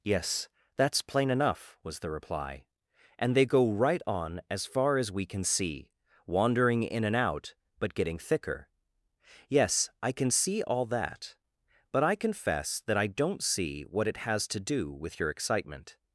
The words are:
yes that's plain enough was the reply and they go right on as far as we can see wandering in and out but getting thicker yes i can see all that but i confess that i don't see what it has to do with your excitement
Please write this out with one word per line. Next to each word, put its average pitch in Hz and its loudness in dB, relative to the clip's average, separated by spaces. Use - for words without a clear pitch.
yes - -2
that's 135 2
plain 139 0
enough 131 0
was 80 -10
the 85 -6
reply 73 -6
and 120 2
they 135 8
go 123 6
right 127 2
on 87 -4
as 98 -4
far 135 2
as 117 -2
we 95 -2
can 95 -6
see 78 -2
wandering 117 4
in 113 -2
and 107 0
out 98 -2
but 104 -2
getting 85 -2
thicker - -4
yes 131 2
i 131 -2
can 131 0
see 202 0
all 123 0
that 110 -4
but 135 4
i 180 4
confess 95 -2
that 107 2
i 104 2
don't 143 -2
see 73 -2
what 104 -2
it 107 -4
has 107 -2
to 107 -4
do 98 -2
with 71 -10
your 80 2
excitement 76 -4